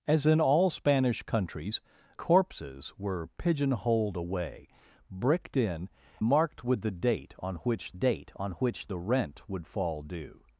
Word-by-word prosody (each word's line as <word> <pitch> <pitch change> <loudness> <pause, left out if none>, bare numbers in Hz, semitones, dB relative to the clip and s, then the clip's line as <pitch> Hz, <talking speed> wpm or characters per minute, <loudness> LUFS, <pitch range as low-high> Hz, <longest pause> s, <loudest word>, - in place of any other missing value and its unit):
As 150 -1 +4
in 155 +1 +6
all 160 +6 +6
Spanish 135 -7 +2
countries, 95 -2 -2 0.3
corpses 120 - +1
were 95 -5 -4
pigeon 145 -5 +1
holed 110 -4 +1
away, 85 -4 -5 0.4
bricked 135 - 0
in, 90 -7 0 0.3
marked 145 +5 +3
with 125 0 +1
the 110 -2 -1
date 110 +5 -1
on 95 0 -4
which 115 +2 -3
date 120 +6 0
on 100 0 -4
which 125 +5 -2
the 95 -4 -5
rent 105 - -1
would 95 -4 -6
fall 85 -7 -3
due. 75 -1 -10
110 Hz, 145 wpm, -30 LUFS, 90-135 Hz, 0.4 s, in